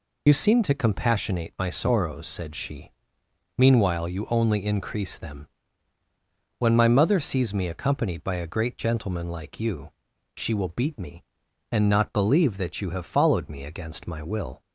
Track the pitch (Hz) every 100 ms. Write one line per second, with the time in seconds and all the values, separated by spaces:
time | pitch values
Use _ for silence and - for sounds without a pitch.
0 | _ _ 151 143 - 240 208 135 113 101
1 | 120 110 - 92 82 - 92 - - 117
2 | 82 73 80 - 78 76 - 69 64 _
3 | _ _ _ _ _ - 131 127 98 85
4 | 85 90 - 117 113 107 101 104 - 107
5 | 98 - 73 71 73 _ _ _ _ _
6 | _ _ _ _ _ _ 117 117 117 120
7 | 170 190 - 131 117 98 90 80 135 143
8 | 104 82 - 90 85 110 120 - 117 117
9 | 98 87 85 82 78 - 113 82 78 _
10 | _ _ _ - - 107 92 - 143 -
11 | 82 80 _ _ _ _ _ 113 104 101
12 | 107 107 101 151 147 95 90 - 95 87
13 | - 139 160 104 76 71 71 80 80 82
14 | - 80 90 107 71 65 _